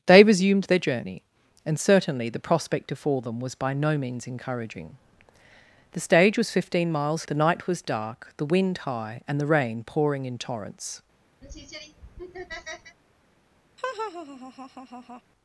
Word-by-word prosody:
They 185 +3 +14
resumed 195 -2 +4
their 180 +1 +3
journey; 120 - -4 0.4
and 155 0 -3
certainly 170 - +3
the - - -8
prospect 160 -3 -1
before 140 -2 -3
them 120 -2 -8
was 130 0 -7
by 135 +1 -3
no 150 +2 0
means 125 -3 -7
encouraging. 120 -9 -10 0.9
The - - -8
stage 185 +5 +6
was 230 -5 0
fifteen 180 -3 -1
miles 150 +1 -2
the 150 - -5
night 160 +5 +1
was 175 -2 -2
dark, 110 +3 -7
the 150 - -4
wind 185 +3 +1
high, 120 -4 -8
and 145 0 -3
the 145 - -1
rain 125 -7 +1
pouring 145 -1 -2
in 125 -1 -9
torrents. - - -9
150 Hz, 130 wpm, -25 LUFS, 125-175 Hz, 0.9 s, They